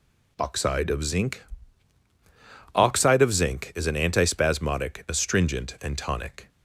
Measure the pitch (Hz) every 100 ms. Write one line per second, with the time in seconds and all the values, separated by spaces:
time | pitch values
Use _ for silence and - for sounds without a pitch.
0 | _ _ _ - 71 - - 67 - 71
1 | 76 87 123 - - - - _ _ _
2 | _ _ _ _ - - - - 117 -
3 | 139 127 131 98 78 65 - - 82 73
4 | 85 90 87 - 80 76 76 69 65 -
5 | - 78 - 98 82 67 65 - 71 71
6 | - 64 58 - - _